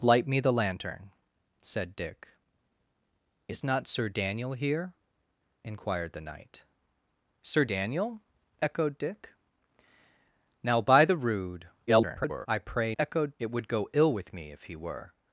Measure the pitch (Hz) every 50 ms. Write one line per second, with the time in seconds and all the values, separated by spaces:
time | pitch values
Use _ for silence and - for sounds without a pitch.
0 | 120 117 120 123 - 139 135 135 127 135 123 117 107 98 92 95 - 90 65 -
1 | 98 101 _ _ _ _ _ _ _ _ _ _ - - - 110 92 90 95 -
2 | 87 80 - _ - - _ _ _ _ _ _ _ _ _ _ _ _ _ _
3 | _ _ _ _ _ _ _ _ _ - - - - 139 131 135 - - - -
4 | 117 107 98 107 98 95 101 113 120 131 135 117 143 139 147 160 180 185 - _
5 | _ _ _ _ _ _ _ _ _ _ _ _ - 107 107 - - 104 95 87
6 | 85 82 - 80 80 78 76 - - _ - - - _ _ _ _ _ _ _
7 | _ _ _ _ _ _ _ _ - - - 156 139 107 98 95 98 107 131 165
8 | 202 240 233 214 _ _ _ _ _ _ _ _ 156 147 - - 156 151 143 _
9 | 143 151 214 _ - - _ _ _ _ _ _ _ _ _ _ _ _ _ _
10 | _ _ _ _ _ _ _ _ _ _ _ _ - 120 120 117 104 - 131 143
11 | 160 160 190 160 127 117 107 98 92 90 90 85 - - _ _ _ - 110 110
12 | 113 - - - - 151 - - - - 113 107 - - - 120 113 113 113 -
13 | 151 - - 165 151 143 - _ 117 113 120 120 113 - 120 107 101 - - 143
14 | 156 160 123 101 90 - - 90 78 73 73 - - - 82 78 80 85 71 58
15 | 57 - _ _ _ _